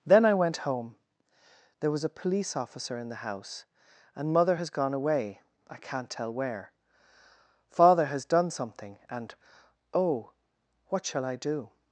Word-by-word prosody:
Then 225 - +10
I 215 - +8
went 175 -4 +2
home. 120 -5 -4 0.8
There 150 0 +1
was 150 +1 -2
a 160 - 0
police 185 +1 -2
officer 125 -1 -5
in 120 0 -8
the 120 - -9
house, 105 -3 -9 0.5
and 150 +3 -2
mother 175 +1 +5
has 170 -2 -5
gone 135 -3 -1
away, 135 -8 -1 0.3
I - - -14
can't 130 -2 -7
tell 115 -1 -5
where. 120 -5 -5 1.0
Father 170 -2 +8
has 140 -2 -4
done 170 +3 +4
something, 110 -9 -9
and 120 -3 -9 0.6
Oh, 160 - +1 0.6
what 195 0 -3
shall 135 -4 -2
I 130 -1 -3
do? 145 -2 -4
140 Hz, 155 wpm, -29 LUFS, 120-170 Hz, 1.0 s, Then